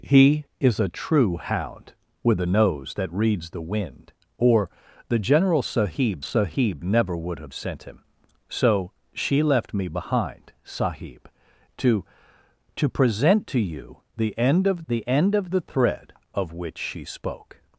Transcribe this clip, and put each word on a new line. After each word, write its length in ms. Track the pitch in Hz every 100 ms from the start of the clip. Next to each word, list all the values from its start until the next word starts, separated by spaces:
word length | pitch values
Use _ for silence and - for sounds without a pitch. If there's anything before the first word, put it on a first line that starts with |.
He 420 | - 139 135 151 - _
is 200 | 131 110
a 100 | 98
true 480 | - - 156 107 85
hound, 560 | - 85 71 - - _ _ _
with 180 | 120 92
a 40 |
nose 500 | 90 101 104 73 71
that 160 | - 92
reads 380 | 87 113 101 82
the 100 | 90
wind, 520 | 82 107 85 62 - _ _ _
or 320 | 123 117 92 _ - - _
the 100 | 117
general 420 | 104 147 190 160
sahib 640 | - 123 101 80 123 82
sahib 640 | - 117 104 - 117 78
never 320 | 85 113 92
would 240 | 85 85 78
have 140 | 78
sent 300 | - 95 78
him!' 200 | - 57 _ _ _ _ _
So 420 | - 123 104 90 _ _
she 280 | - - 139
left 320 | 156 131 -
me 140 | 101 90
behind, 640 | 85 - 123 87 - - _
sahib, 640 | - - 101 80 76 - - _ _ _ _ -
to 260 | 127 107 - _ _ _ _ _ _
to 140 | - 147
present 580 | - 127 104 143 208 -
to 120 | 127
you 420 | 95 76 60 - _ -
the 200 | 110 -
end 300 | 123 170 190
of 180 | 180 165
the 180 | 117 120
end 280 | 135 185
of 160 | 202 180
the 100 | 180
thread 520 | - 139 117 - - _ _
of 200 | - 87
which 240 | 82 85 -
she 280 | - 90
spoke." 560 | 71 - 92 - - - _